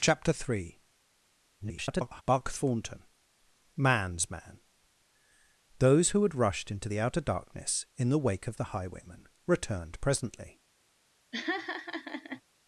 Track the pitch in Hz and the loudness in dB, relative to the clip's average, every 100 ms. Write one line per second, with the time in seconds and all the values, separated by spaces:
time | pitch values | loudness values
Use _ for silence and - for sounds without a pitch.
0 | - 156 - 156 - 110 85 - _ _ | 4 4 2 0 0 -2 -4 -14 _ _
1 | _ _ _ _ _ _ 104 - - - | _ _ _ _ _ _ -8 -6 -4 -4
2 | 123 - - 131 - - 139 117 - - | -4 -6 0 2 0 0 0 0 -4 -14
3 | - _ _ _ _ _ _ - 135 120 | -18 _ _ _ _ _ _ 0 2 4
4 | 95 87 - 82 - - _ _ _ _ | 0 -4 -4 -6 -12 -20 _ _ _ _
5 | _ _ _ _ _ _ _ - 127 147 | _ _ _ _ _ _ _ 4 8 8
6 | 175 202 208 143 110 - - 101 107 104 | 6 4 2 4 2 2 -6 -6 -4 -2
7 | 120 175 139 92 - - - - - - | 0 0 -2 -2 -4 -10 -4 -4 -6 0
8 | 123 151 131 95 - - 123 98 92 - | 2 4 2 0 -4 -6 -4 -4 -6 -10
9 | 90 - - _ - 175 - 95 82 - | -16 -20 -20 _ 0 0 2 -4 -6 -4
10 | 135 139 113 - - - _ _ _ _ | 0 0 -2 -8 -18 -18 _ _ _ _
11 | _ _ _ 226 - 370 349 - - - | _ _ _ -6 -4 -4 -4 -8 -8 -10
12 | - - - 262 _ _ | -8 -12 -12 -14 _ _